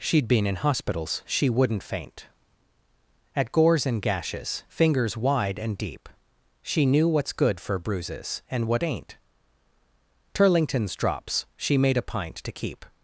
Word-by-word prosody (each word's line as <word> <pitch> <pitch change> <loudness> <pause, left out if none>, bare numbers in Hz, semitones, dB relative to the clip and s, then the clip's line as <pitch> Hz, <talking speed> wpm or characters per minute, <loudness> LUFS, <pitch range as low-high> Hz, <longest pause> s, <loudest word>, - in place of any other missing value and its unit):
She'd 150 -7 +3
been 110 -3 +3
in 100 - -1
hospitals 105 - -1
she - - +2
wouldn't 120 -4 +2
faint - - -8 1.1
At 135 -3 0
gores 160 -2 +5
and 120 -5 -1
gashes 95 -4 -3
fingers 135 -9 +2
wide 110 -5 0
and 110 -2 -4
deep; - - -8 0.5
She 150 -4 +2
knew 150 +5 +5
what's 155 -4 +1
good 95 - +1
for 95 +2 -3
bruises 90 -1 -5
and 120 -3 -2
what 120 +1 +1
ain't 155 -10 -4 1.2
Turlington's 160 - +3
Drops - - -1
she 145 - +1
made 135 -1 +4
a - - +2
pint 100 -9 -6
to - - -8
keep. - - -8
125 Hz, 145 wpm, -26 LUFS, 105-145 Hz, 1.2 s, gores